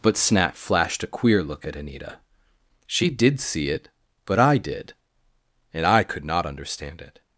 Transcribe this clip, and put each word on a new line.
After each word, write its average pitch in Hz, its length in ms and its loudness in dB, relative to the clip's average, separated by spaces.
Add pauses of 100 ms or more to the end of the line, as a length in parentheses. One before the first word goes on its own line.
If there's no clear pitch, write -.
But 107 160 2
Snap 90 380 2
flashed - 480 -2
a 87 40 -8
queer 107 360 2
look 73 220 -10
at 73 100 -8
Anita. 73 420 -12 (720)
She - 220 0
did 127 300 4
see 73 300 -4
it, - 200 -4 (360)
but 95 140 0
I 139 180 6
did. - 360 -6 (800)
And 80 120 -4
I 104 180 6
could - 220 -8
not 80 200 -2
understand 73 560 -12
it. 73 180 -20 (200)